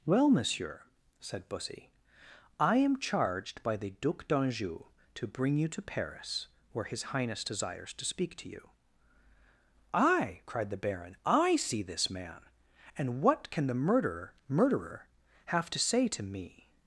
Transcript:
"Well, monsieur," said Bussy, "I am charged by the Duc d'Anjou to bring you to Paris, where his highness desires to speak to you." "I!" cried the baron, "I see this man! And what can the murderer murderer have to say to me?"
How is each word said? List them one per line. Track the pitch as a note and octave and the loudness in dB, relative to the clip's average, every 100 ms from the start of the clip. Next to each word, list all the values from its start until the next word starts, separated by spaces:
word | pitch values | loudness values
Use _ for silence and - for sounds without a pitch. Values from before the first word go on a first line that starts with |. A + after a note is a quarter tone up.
"Well, | - G#3 D4 | 4 6 8
monsieur," | F#3+ - - D#2+ D2 - _ _ _ | 6 4 -2 -4 -8 -16 _ _ _
said | - G2 F#2 | -10 -10 -6
Bussy, | F#2 - - - _ _ - - - _ - | -8 -6 -12 -16 _ _ -20 -20 -20 _ 2
"I | D#3 A#3+ | 4 6
am | C#4 C4+ | 4 2
charged | - F#3+ G#2+ F2+ - - | 0 2 2 0 -6 -4
by | - G#2+ | 0 0
the | G2+ G2 | -4 -2
Duc | C#3 F3 - | -2 -2 0
d'Anjou | C#3+ C3+ A2+ F#2+ D#2+ - _ _ | 2 2 0 -4 -4 -12 _ _
to | - G#2+ | -8 -8
bring | - C3 D3 | -2 2 2
you | D#3 | 0
to | F3+ | -4
Paris, | - - D#2 - - - - _ _ | -6 -4 -4 -8 -8 -8 -10 _ _
where | A#2 G#2 | -6 -6
his | A#2 - | -6 -4
highness | C3+ B2 G#2+ | -2 -2 -4
desires | - G#2 F#2+ F2+ F2+ | -6 -4 -4 -6 -12
to | - - | -8 -8
speak | - F3 - | -4 -6 -6
to | - | -14
you." | F#2 - _ _ _ _ _ _ _ _ _ _ _ _ | -14 -18 _ _ _ _ _ _ _ _ _ _ _ _
"I!" | - C#4+ F4+ A#2+ E2+ - | 4 4 4 0 -6 -6
cried | A#2+ G#2 | -4 -2
the | G2 | -2
baron, | G#2 F#2 F2 F#2 - | -2 -4 -8 -6 2
"I | B3 F4+ E4 | 4 4 2
see | - A2 | 0 -4
this | F#2 E2 - | -4 -4 -4
man! | F#2 F2 E2 - _ _ _ - - | -4 -8 -14 -20 _ _ _ -16 -4
And | C3 B2 | -2 4
what | G3+ D4+ - | 4 2 -2
can | - C3+ | -2 0
the | |
murderer | B2 D3+ B3 C#3+ E2+ F2+ _ - | 2 2 2 2 -4 -10 _ -2
murderer | C#3+ C4+ D3 E2+ - - _ _ _ - | 4 4 2 -2 -14 -18 _ _ _ -4
have | E3+ E3 | -2 -2
to | - | -2
say | - A#3+ B3+ | 2 2 2
to | - | -2
me?" | G2 G2 F2+ - _ _ | -6 -8 -10 -16 _ _